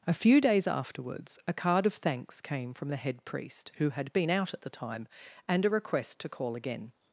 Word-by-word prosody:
A 170 - +3
few 250 - +9
days 210 -9 +5
afterwards 130 +3 -5
a 170 - 0
card 180 +3 +3
of 215 - +4
thanks 160 -11 -3
came 125 -4 -5
from 145 +2 -8
the 145 - -1
head 130 -3 -5
priest, - - -9
who 150 -1 +1
had 140 -1 -6
been 175 -3 +3
out 190 0 +2
at - - -10
the 135 - -9
time, 115 -3 -8 0.4
and 180 +1 +3
a 210 - +6
request 215 0 -1
to 160 - -6
call 125 -5 -5
again. 120 -1 -7
150 Hz, 220 wpm, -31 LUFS, 125-185 Hz, 0.4 s, few